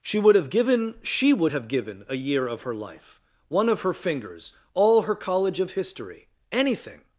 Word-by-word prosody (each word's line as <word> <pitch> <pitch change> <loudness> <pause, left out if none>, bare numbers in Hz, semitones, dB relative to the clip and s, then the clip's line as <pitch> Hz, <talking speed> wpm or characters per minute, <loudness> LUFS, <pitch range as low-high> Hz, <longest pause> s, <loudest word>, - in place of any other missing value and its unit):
She 210 - -1
would 210 0 +7
have 175 -9 +3
given 230 +1 +1
she 280 +2 +3
would 160 - +1
have 140 -6 -5
given 110 -6 -5
a 135 - -5
year 135 0 -1
of 115 -1 -8
her 120 -2 -6
life 105 -2 -14 0.3
one 200 +9 +2
of 220 - +1
her 185 -1 0
fingers 130 - -6 0.2
all 220 +2 +5
her 210 - -1
college 190 0 -1
of 185 -1 -2
history 400 - -5 0.2
anything! 265 -1 -2
185 Hz, 190 wpm, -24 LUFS, 135-225 Hz, 0.3 s, would